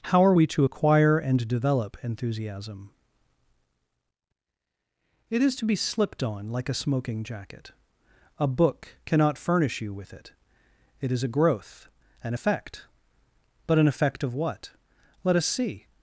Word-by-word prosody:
How 180 0 +5
are 190 0 +7
We 165 -3 +6
to 145 - +2
Acquire 155 +3 +5
and 130 -6 0
Develop 125 -2 -1
Enthusiasm? 110 -4 -7 2.4
It 235 +3 +1
is 275 -2 +3
to 235 -4 -4
be 220 -2 +2
slipped 210 -3 -1
on 105 -3 -5
like 125 +2 -5
a 135 - -2
smoking 125 -4 -3
jacket. 110 -4 -14 0.7
A 145 - +1
book 145 +5 0
cannot 150 -3 +3
furnish 165 -10 0
you 105 -2 -7
with 100 -1 -14
it. - - -20 0.7
It 135 -3 -4
is 125 0 -1
a - - 0
growth 145 - 0 0.3
an 115 0 -5
effect. 200 +13 -3 0.8
But 160 -1 +3
an 155 - +6
effect 145 -1 0
of 125 -3 -3
what? 160 +3 -5 0.5
Let 180 -1 +3
us 175 - +2
see. 255 - -2
135 Hz, 145 wpm, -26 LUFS, 115-160 Hz, 2.4 s, are